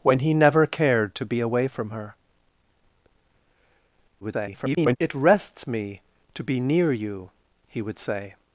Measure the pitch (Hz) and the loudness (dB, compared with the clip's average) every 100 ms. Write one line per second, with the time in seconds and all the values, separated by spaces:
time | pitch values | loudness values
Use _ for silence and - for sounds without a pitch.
0 | 135 131 151 156 151 156 156 - 151 120 | 4 2 2 6 6 6 2 2 2 2
1 | 107 - 107 120 117 120 131 - 107 110 | 0 -4 -4 -2 0 0 -2 -4 -8 -8
2 | 107 - _ _ _ _ _ _ _ _ | -12 -18 _ _ _ _ _ _ _ _
3 | _ _ _ _ _ _ _ _ _ _ | _ _ _ _ _ _ _ _ _ _
4 | _ _ 104 110 101 98 131 151 147 123 | _ _ -8 -6 -6 -6 -4 0 0 0
5 | 160 143 151 202 - - - 113 101 98 | -2 0 4 4 0 -8 -6 -6 -6 -12
6 | _ _ _ - 123 131 127 165 170 120 | _ _ _ -10 -4 -2 0 2 2 0
7 | 107 98 92 _ _ _ _ 120 104 104 | -4 -8 -12 _ _ _ _ -8 -8 -8
8 | - 101 101 - _ | -6 -6 -8 -20 _